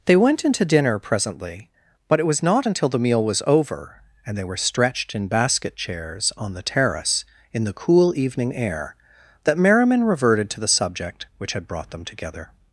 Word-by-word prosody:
They 180 - +7
went 260 +11 +4
into 260 -9 +1
dinner 145 - +2
presently, 100 -2 -5 0.4
but 155 - +3
it 155 - 0
was 150 -3 +1
not 220 +10 +2
until 185 -10 0
the 130 -1 -2
meal 120 -2 +1
was 105 -3 -1
over 150 0 0 0.2
and 105 - -8
they 95 - -6
were 95 0 -9
stretched 125 -1 0
in 100 -2 -4
basket 115 +6 0
chairs 85 +3 -4
on 105 -3 -9
the 90 +1 -12
terrace 125 -7 0 0.3
in 115 -1 -3
the 100 - -5
cool 175 - +3
evening 130 -2 -3
air 90 - -6 0.5
that 155 -1 +2
Merriman 235 +6 +5
reverted 120 - +2
to 110 - -7
the 110 - -5
subject 90 -4 0
which - - -6
had - - -8
brought - - -10
them - - -13
together. - - -12
125 Hz, 190 wpm, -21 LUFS, 105-165 Hz, 0.5 s, They